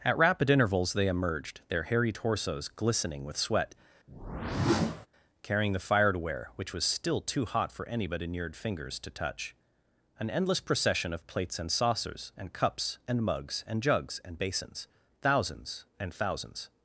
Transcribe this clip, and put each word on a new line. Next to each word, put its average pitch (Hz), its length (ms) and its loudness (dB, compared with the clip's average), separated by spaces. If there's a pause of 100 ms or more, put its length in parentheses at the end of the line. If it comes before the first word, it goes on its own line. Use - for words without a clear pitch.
At 123 140 2
rapid 165 320 4
intervals 98 440 6
they 98 140 4
emerged, 90 600 0
their 85 140 0
hairy 117 320 2
torsos 98 580 -2
glistening 87 560 0
with 73 120 -8
sweat, - 380 0 (1700)
carrying 104 300 2
the 92 80 0
fired 104 380 6
ware, 78 380 -4
which - 180 -6
was 87 100 -4
still - 380 0
too 131 240 -2
hot 107 260 0
for - 160 -10
any 110 200 -2
but 82 160 -4
inured 85 340 -4
fingers 78 420 -6
to - 120 -12
touch: - 440 -6 (640)
an 110 120 -4
endless 180 280 0
procession 95 540 0
of 82 160 -6
plates - 320 -4
and 82 100 -4
saucers - 680 -2
and 98 160 -10
cups - 540 -2
and 123 160 2
mugs 71 460 -2
and 110 160 -4
jugs 110 400 0
and 87 120 -10
basins, - 520 -6 (340)
thousands 98 600 0 (160)
and 90 120 -4
thousands! - 580 -4 (140)